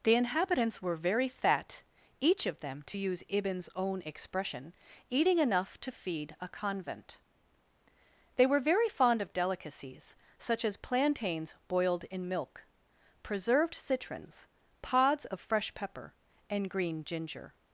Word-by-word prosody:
The 225 +1 +7
inhabitants 245 - +2
were 175 -2 -1
very 190 +11 +2
fat, 255 - +1 0.4
each 360 +9 +4
of - - -3
them, 140 -1 -7
to 200 - -5
use 190 -3 -3
Ibn's 195 -3 -1
own 190 0 -2
expression, 155 -1 -5 0.4
"eating 325 +7 +5
enough 195 -10 +2
to 260 - -4
feed 160 -8 -6
a 180 - -7
convent;" 195 -1 -6 1.2
they 255 - +8
were 285 +1 +4
very 385 - +4
fond 240 - +4
of 200 - -6
delicacies, 175 -7 -4 0.2
such 230 0 -1
as 210 -3 0
plantains 235 - 0
boiled 180 -1 +1
in 185 -1 -6
milk, 185 - -5 0.6
preserved 245 - +2
citrons, 260 -2 -5 0.3
pods 270 +3 +4
of 190 - -8
fresh 215 -1 0
pepper, - - -9 0.3
and 200 -2 -1
green 170 -4 -2
ginger. 160 0 -7
200 Hz, 135 wpm, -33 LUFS, 180-255 Hz, 1.2 s, they